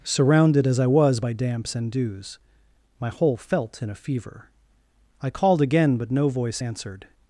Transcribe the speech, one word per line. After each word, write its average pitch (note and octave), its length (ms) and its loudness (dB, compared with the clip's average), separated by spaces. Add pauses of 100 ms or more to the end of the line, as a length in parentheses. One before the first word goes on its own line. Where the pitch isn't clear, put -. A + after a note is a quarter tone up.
Surrounded D3 600 4
as C3 140 2
I C3 80 2
was C3+ 320 4
by A#2 160 -4
damps A#2+ 420 -6
and A#2 160 -4
dews, G#2+ 480 -8 (640)
my A#2 80 -6
whole C3 280 0
felt B2 460 -6
in G#2+ 80 -8
a G2+ 60 -12
fever. - 520 -8 (720)
I C3+ 80 -6
called F#3 320 2
again, C#3+ 360 4
but A#2 160 -6
no C#3+ 160 0
voice B2 340 -4
answered. G#2+ 460 -10 (240)